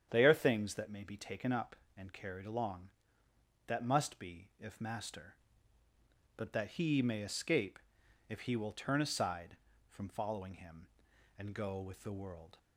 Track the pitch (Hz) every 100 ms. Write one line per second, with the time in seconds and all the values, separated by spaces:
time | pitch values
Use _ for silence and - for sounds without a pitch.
0 | _ 113 135 160 139 110 104 - 107 101
1 | 101 101 - 101 127 123 - - _ -
2 | 95 - 101 92 98 113 113 90 95 _
3 | _ _ _ _ _ _ - 117 120 143
4 | - - 92 87 95 _ 92 - 110 113
5 | - - 73 - _ _ _ _ _ _
6 | _ _ _ - 110 113 104 - 160 143
7 | 123 110 104 - - 160 95 - _ _
8 | _ _ - 110 - 117 107 - - 143
9 | 147 - 101 87 85 - _ - _ -
10 | 98 - 104 107 95 90 90 80 90 _
11 | _ - - - 101 101 101 95 95 98
12 | 110 101 98 85 82 - _